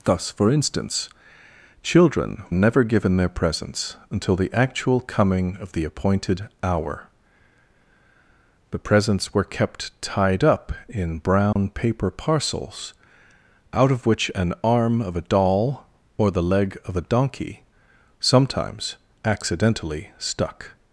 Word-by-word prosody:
Thus, - - +1
for 105 +1 +3
instance, 145 -2 0 0.7
children 155 - +4
never 115 +9 +5
given 105 -5 +2
their 90 -1 +2
presents - - -3
until - - 0
the 95 -1 -2
actual 130 +1 +2
coming 95 -4 0
of 100 -3 -13
the 80 - -2
appointed 95 +4 -2
hour. 85 -4 -3 1.6
The - - -6
presents 105 -2 +2
were - - +2
kept - - -4
tied 95 -2 0
up - - +3 0.2
in 80 -3 -5
brown 100 +2 +2
paper 110 -5 -2
parcels, 155 +9 -3 0.8
out 130 +3 +5
of 125 -2 -1
which 110 -1 +2
an 90 -2 -1
arm 115 0 +3
of 90 -6 -5
a 85 - -4
doll 100 +6 +1 0.3
or 105 -2 +3
the 90 - -1
leg 95 +2 +1
of 95 - -8
a - - 0
donkey 125 - -2 0.5
sometimes 130 +1 +2 0.3
accidentally 80 -9 -1
stuck. - - -4
100 Hz, 125 wpm, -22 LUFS, 95-115 Hz, 1.6 s, never